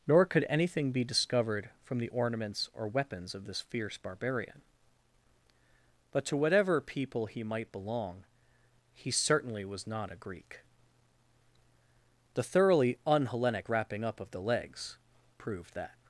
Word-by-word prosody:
Nor 170 +6 +9
could 160 -4 +3
anything 155 -3 +2
be 125 -1 +1
discovered 115 -3 +2
from 130 -3 -4
the 115 - -3
ornaments 115 -4 -2
or 110 -1 -6
weapons 105 -8 -3
of 95 +1 -11
this 95 -3 -5
fierce 115 -4 -5
barbarian. 115 +4 -5 1.5
But 140 - 0
to 145 - 0
whatever 180 +4 +5
people 130 -5 -4
he 115 +2 -8
might 110 +1 -5
belong, 100 -2 -6 0.7
he 130 0 -7
certainly 125 -5 +3
was 100 0 -8
not 110 -3 -6
a - - -12
Greek. - - -14 1.7
The - - 0
thoroughly 175 -10 +6
un 150 -4 +5
Hellenic 120 -1 -1
wrapping 110 -1 -1
up 110 - -4
of 95 - -11
the - - -8
legs 120 +5 -3 0.4
proved - - -9
that. - - -9
120 Hz, 140 wpm, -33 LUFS, 105-140 Hz, 1.7 s, Nor